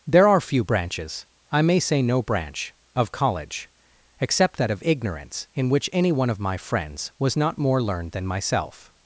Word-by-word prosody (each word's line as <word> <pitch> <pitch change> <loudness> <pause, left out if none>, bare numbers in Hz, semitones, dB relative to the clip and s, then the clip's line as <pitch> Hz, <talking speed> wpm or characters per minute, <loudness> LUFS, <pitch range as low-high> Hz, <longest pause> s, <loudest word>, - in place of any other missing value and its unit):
There 175 +6 +8
are 195 -4 +7
few 130 -4 0
branches, 85 -8 -3 0.3
I 150 - +4
may 175 +3 +5
say 150 -4 +2
no 125 +1 +2
branch, 100 - -4 0.2
of - - +1
college - - -3 0.5
except 185 -1 +3
that 125 -5 0
of 105 - -5
ignorance 110 - -3
in 130 -2 0
which 140 +1 +2
any 180 -1 +3
one 130 -5 +1
of 110 -4 -3
my 95 -2 -2
friends 75 -4 -5
was 135 -1 0
not 155 +1 0
more 130 -3 +2
learned 90 -7 -4
than 95 +1 -6
myself. 90 -9 -3
120 Hz, 185 wpm, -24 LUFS, 95-150 Hz, 0.5 s, There